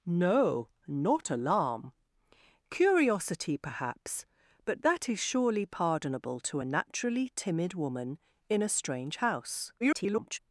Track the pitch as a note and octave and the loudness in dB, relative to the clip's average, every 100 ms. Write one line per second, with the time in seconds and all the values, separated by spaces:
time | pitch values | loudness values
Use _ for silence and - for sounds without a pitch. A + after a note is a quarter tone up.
0 | F3+ E3+ F3+ A#3+ G#3+ B2 A#2 _ - C#3+ | 0 2 4 4 4 2 -4 _ -6 0
1 | D3+ - - B2 C3 G3+ C#3 A2+ A#2+ _ | 2 2 0 -2 2 2 2 -2 -8 _
2 | _ _ _ - - _ _ - F#4+ F4+ | _ _ _ -20 -20 _ _ 2 4 6
3 | C4+ G3+ - E3+ - C#3+ - - B2 - | 4 2 -2 -4 -2 -4 -4 -6 -6 -6
4 | - - - _ _ _ - - D#4 F4 | -8 -8 -10 _ _ _ -6 0 2 2
5 | - G#3 - C4 B3 G#3+ G3+ - E3+ D#3 | -2 -2 0 2 2 0 -2 0 2 2
6 | D3 C3 B2+ B2+ - D3 B2+ D3 - - | 0 -4 -4 -4 -4 -2 0 -2 -2 -4
7 | A#3+ A#3+ B3+ - G3+ E3 F3+ F#3 C#3+ B2+ | -2 -2 -2 -4 -2 0 -2 -2 -4 -4
8 | B2 D3 _ _ _ G#3+ G#3 - - B2+ | -6 -8 _ _ _ 0 0 -2 -2 -4
9 | C3 - A#3+ C#3 - - - _ B3+ D#4 | -6 -2 0 0 -6 -8 -8 _ 0 0
10 | G2+ D3+ - - _ | 0 -2 -4 -12 _